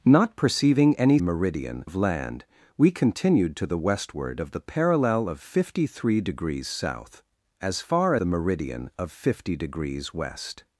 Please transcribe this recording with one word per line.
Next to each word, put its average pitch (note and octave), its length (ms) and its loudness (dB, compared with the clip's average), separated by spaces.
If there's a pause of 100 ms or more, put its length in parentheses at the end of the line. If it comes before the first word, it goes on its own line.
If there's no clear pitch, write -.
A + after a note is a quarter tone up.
Not D#3+ 300 6
perceiving C#3+ 600 4
any C#3 260 4
meridian D#2+ 640 -2
of D#2 100 -14
land, D2+ 520 -2 (300)
we D#3 140 6
continued B2+ 680 2
to F#2+ 80 -2
the E2+ 120 -2
westward D#2 640 -4
of D2+ 100 -6
the F#2 100 -8
parallel C3 680 0
of D#2 120 -8
fifty - 460 -2
three A2 340 0
degrees D2+ 460 -4
south, - 560 -8 (400)
as F#2+ 180 -4
far F3 360 0
the F#2 100 0
meridian D#2+ 720 -2
of F2 140 -8
fifty - 420 -4
degrees C#2+ 580 -6
west. - 520 -10 (160)